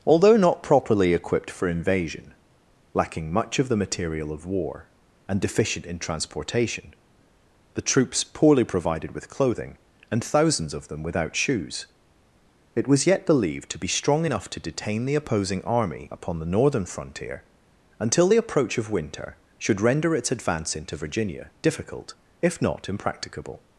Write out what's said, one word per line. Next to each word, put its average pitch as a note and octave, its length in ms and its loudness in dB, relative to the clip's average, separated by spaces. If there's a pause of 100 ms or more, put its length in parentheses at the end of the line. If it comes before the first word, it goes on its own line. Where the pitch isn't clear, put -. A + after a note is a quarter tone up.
Although F3 320 8
not F3 280 4
properly G2+ 500 4
equipped - 380 -2
for - 180 -2
invasion, E2+ 640 -2 (640)
lacking E2 360 -2
much A2 280 0
of B2+ 100 0
the A#2 80 2
material D#2+ 540 -4
of D2+ 160 -10
war, E2 420 -6 (400)
and G2 100 0
deficient G#2 460 0
in E2+ 140 -8
transportation, - 960 -4 (800)
the G#2+ 80 -4
troops - 400 2
poorly D3 400 4
provided E2 500 -2
with - 160 -12
clothing, D#2+ 480 -2 (320)
and A2 140 -2
thousands D3 500 2
of D2 140 -10
them D2+ 160 -10
without E2 320 -2
shoes, F#2 500 -4 (920)
it A#2 120 0
was C#3 180 4
yet F#3 220 2
believed F2+ 420 2
to - 100 -10
be - 80 -6
strong D3+ 380 0
enough B2+ 280 -2
to - 100 -10
detain G#2+ 440 -6
the C#3 100 -2
opposing G2+ 500 -2
army F2+ 460 -2
upon - 280 -6
the D#2+ 120 -4
northern A#2 340 2
frontier C#2 600 -10 (540)
until E3+ 300 4
the G#3+ 120 6
approach D#3 400 0
of A2 120 -6
winter D2+ 460 -6 (220)
should G2+ 220 0
render C#3+ 360 2
its B2 160 -2
advance E2+ 420 -2
into D#2 220 -8
Virginia D#2 560 -6 (100)
difficult, - 520 -4 (280)
if F3 180 0
not - 280 -2
impracticable. - 760 -8 (140)